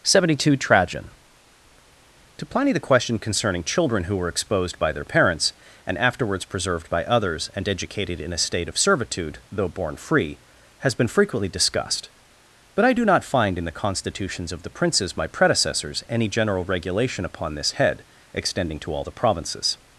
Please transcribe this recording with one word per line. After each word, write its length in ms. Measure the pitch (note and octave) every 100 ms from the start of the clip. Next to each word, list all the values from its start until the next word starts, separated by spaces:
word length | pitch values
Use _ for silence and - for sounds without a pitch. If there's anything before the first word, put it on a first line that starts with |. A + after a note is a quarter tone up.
Seventy 380 | - G3 F3+ D3
two 160 | D3+ C3+
TRAJAN 540 | - G#2 F2 C#2 F#2+ - _ _ _ _ _ - _ _ _ _ -
TO 100 | -
PLINY 260 | D#3 A#3 C#4
THE 60 | F3+
question 400 | - B2+ - A2+
concerning 440 | - G2 G#2+ F2
children 420 | E2+ - D#3+ A2
who 100 | E2+
were 140 | G2 F2
exposed 500 | - - G2+ F2+ -
by 120 | D#2+
their 140 | D2
parents, 480 | D2 E3 A#2 E2 - - - -
and 100 | -
afterwards 480 | E2+ B2 - A2+ F#2+
preserved 460 | - G2 F2+ E2+ -
by 140 | E2+
others, 480 | E2 A#2+ G2 D#2 -
and 140 | G2+ F#2+
educated 500 | F#2+ F#2+ - F#2 E2+
in 140 | E2
a 40 | F2
state 300 | - F#2 E2
of 120 | -
servitude, 580 | G3 F#3 A#2 - D#2+ D2 -
though 160 | G#2 F2+
born 300 | F2 E2 C#2+
free, 420 | - D#3 D#2+ D2 _ - - _
has 160 | C3+
been 120 | - A#2
frequently 420 | - G3+ B2 G2
discussed; 600 | F2 - - - - - _ _ _ _ _ _
but 100 | -
I 100 | A#3+
do 120 | A#3+
not 180 | A3 E3+
find 360 | - C3 G#2 F2+
in 60 |
the 140 | E2 -
constitutions 720 | G#2 F#2 F#2+ - F#2+ - E2
of 120 | E2+
the 100 | E2+
princes 420 | - F3 - F#2
my 120 | - D#2+
predecessors 760 | - F#3 C3+ D#2 C#2+ D2+ C#2+ -
any 180 | A#2 A2
general 380 | A2+ A2 F#2+
regulation 580 | F2+ F#2 F2+ F#2 B2+ -
upon 300 | E2+ - E2
this 200 | D2+ -
head, 300 | - A#2+ C2+ - - _
extending 460 | - - - E2+ D#2
to 140 | -
all 100 | D2
the 80 | C#2+
provinces. 680 | - A#2 F2+ - - - - _